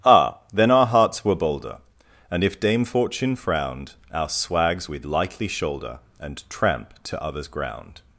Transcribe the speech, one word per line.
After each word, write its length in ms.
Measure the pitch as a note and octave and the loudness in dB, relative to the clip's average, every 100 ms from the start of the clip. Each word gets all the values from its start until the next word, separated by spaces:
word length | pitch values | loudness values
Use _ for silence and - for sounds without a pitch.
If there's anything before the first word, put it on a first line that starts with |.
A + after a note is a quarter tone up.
Ah, 340 | C3 A2 B1 - _ | 8 6 6 -4 _
then 200 | G2+ A2+ | 2 4
our 160 | B2+ A#2 | 6 6
hearts 360 | A#2 A2 - | 4 4 2
were 120 | G#2 | -2
bolder, 420 | F2+ E2+ C#2+ - - _ _ _ _ _ | 0 -2 -4 -8 -16 _ _ _ _ _
And 120 | F2 | -2
if 160 | G2 - | -2 0
Dame 260 | A2 A2+ | 0 0
Fortune 500 | A#2+ B2 A#2+ - C3 | 0 0 -2 -2 -4
frowned 580 | B2+ - D#2+ C2+ B1+ C2+ - _ | -4 -2 -2 -2 -8 -14 -18 _
Our 180 | E2 D#2 | -6 -4
swags 600 | - - F2 E2 F2+ E2 | -6 -2 0 0 -2 -8
we'd 160 | C#2+ | -10
lightly 440 | C#2+ D2+ F#2+ - G#2+ | -4 -2 -2 -4 -8
shoulder 520 | - D#2+ C#2 A#1 A#1+ _ _ | -4 -6 -6 -10 -14 _ _
And 280 | D2 C#2 - | -14 -14 -16
tramp 440 | - G#2+ C2 G#1+ - | -2 0 0 -8 -18
to 180 | - - | -12 -8
others 260 | D#2 D2 C#2 | -8 -8 -10
ground. 540 | D#2 C2+ G#1 G1+ - _ | -8 -8 -10 -18 -20 _